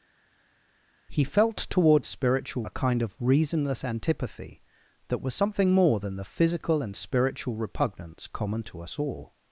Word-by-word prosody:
He 145 - +2
felt 210 - +2
toward 155 -5 +4
spiritual 125 -2 0
a - - -8
kind 125 -2 0
of 110 -4 -4
reasonless 140 +1 +2
antipathy 125 +1 -4 0.5
that - - -2
was 130 -1 -2
something 200 -2 +2
more 170 - +5
than 100 -1 -6
the 95 - -7
physical 165 - +1
and 100 -7 -5
spiritual 125 -2 0
repugnance 85 -6 -4
common 110 +1 -4
to 90 -6 -11
us 85 - -5
all. 145 -2 -6
130 Hz, 145 wpm, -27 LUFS, 115-160 Hz, 0.5 s, more